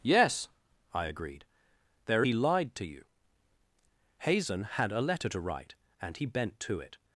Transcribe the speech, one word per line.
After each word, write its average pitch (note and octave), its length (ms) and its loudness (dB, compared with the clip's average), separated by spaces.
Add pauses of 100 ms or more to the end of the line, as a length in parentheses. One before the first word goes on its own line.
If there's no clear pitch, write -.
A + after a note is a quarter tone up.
"Yes," F#3 460 4 (460)
I F2 120 0
agreed. D2+ 400 -8 (600)
"There A2+ 200 4
he B2 120 4
lied D3 440 0
to G2 100 -6
you." C#2+ 180 -14 (1160)
Hazen D#3 440 0
had G#2 300 -2
a A2+ 80 -2
letter D#3+ 280 -2
to F#2 120 -2
write E2 340 -6 (260)
and E2+ 160 -8
he C#3+ 100 -4
bent A#2 340 -4
to F2+ 200 -4
it. - 160 -14 (200)